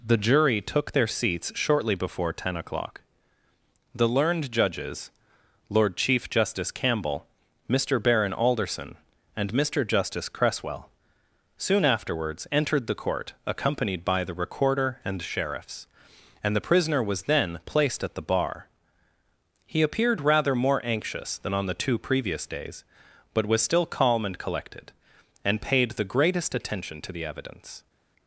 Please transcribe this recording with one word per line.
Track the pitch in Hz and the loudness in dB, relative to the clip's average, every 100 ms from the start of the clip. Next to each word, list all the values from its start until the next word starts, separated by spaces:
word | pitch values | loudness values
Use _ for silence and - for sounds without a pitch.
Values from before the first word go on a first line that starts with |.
The | 113 117 | 4 2
jury | 104 143 151 107 | 6 4 4 0
took | - 147 - | 0 -2 0
their | 147 110 | 0 0
seats | - 113 87 - | 0 -2 -2 -6
shortly | - - 147 113 | -4 0 2 2
before | 92 90 - 85 | -2 -2 -2 -4
ten | - 92 87 | -2 -4 -4
o'clock. | - 82 - - _ _ _ _ _ _ _ _ _ | -6 -6 -6 -12 _ _ _ _ _ _ _ _ _
The | - 117 | 0 2
learned | 123 156 175 135 | 4 2 0 -2
judges, | 117 98 85 71 76 - _ _ _ _ _ _ | 2 2 0 -8 -8 -12 _ _ _ _ _ _
Lord | 104 104 | 2 4
Chief | 92 - 127 - | 2 0 0 2
Justice | 117 107 - 87 | 0 2 0 -6
Campbell, | - 131 113 80 73 - _ _ _ - | -2 0 0 -2 -4 -8 _ _ _ 0
Mister | 127 - 123 | 0 2 2
Baron | 110 117 101 | 4 4 2
Alderson, | - 120 117 95 - 69 - _ _ _ - | 2 2 2 -2 -6 -10 -14 _ _ _ -4
and | 101 | 0
Mister | 117 143 156 | 0 0 -2
Justice | 110 104 95 90 - | 2 2 0 -6 -8
Cresswell, | - - - 78 71 - _ _ _ _ _ _ _ | 0 0 0 -8 -8 -12 _ _ _ _ _ _ _
soon | - 196 | 0 4
afterwards | 151 113 - 82 80 78 - | 4 2 0 -2 -2 -6 -2
entered | 143 151 151 110 | 0 2 0 0
the | |
court, | 104 98 73 - - - | -4 -2 -4 -6 -8 -6
accompanied | 92 139 151 110 92 92 | 0 -2 0 -2 0 0
by | 92 | 0
the | 90 | 0
Recorder | 87 87 - 135 135 135 123 | -4 -6 0 0 2 -2 -4
and | - 95 | -6 -4
Sheriffs, | 85 - 78 67 - - - _ - - - _ | -4 -4 -4 -6 -10 -16 -16 _ -20 -20 -20 _
and | 104 104 | 0 0
the | |
prisoner | - 180 160 147 | 4 2 4 0
was | 104 98 | 0 -2
then | - 147 92 85 - | 2 0 0 -4 -2
placed | 151 143 - | 0 0 -2
at | 92 - | -6 -6
the | |
bar. | 80 92 80 - - _ _ _ _ _ _ _ _ _ _ | 0 0 0 -4 -16 _ _ _ _ _ _ _ _ _ _
He | 156 | 0
appeared | 151 - 240 202 | 2 2 2 2
rather | 147 156 139 123 | 4 4 4 2
more | 131 139 | 2 2
anxious | 120 110 - 82 - - | 0 -2 -2 -8 -8 -6
than | 107 | -2
on | 98 95 | 0 0
the | |
two | 87 - 117 | -2 0 -2
previous | - 135 113 78 - | 0 -2 0 -4 -6
days, | 76 69 - _ _ - - _ | -8 -8 -12 _ _ -20 -20 _
but | - 104 | -2 2
was | 113 | 2
still | - 170 170 | 4 2 0
calm | - 131 117 | 2 2 4
and | 104 90 | -2 -4
collected, | - 80 - - - _ _ - _ _ | -4 -4 -6 -18 -18 _ _ -20 _ _
and | 101 107 | -2 -2
paid | - 131 123 | 2 2 2
the | 110 95 | -2 -2
greatest | 127 165 180 - | 2 2 0 -2
attention | 113 - 98 - 76 | -4 -4 -6 -6 -10
to | - | -10
the | 85 78 | -6 -6
evidence. | 73 71 - - - _ _ _ _ | -8 -12 -16 -18 -20 _ _ _ _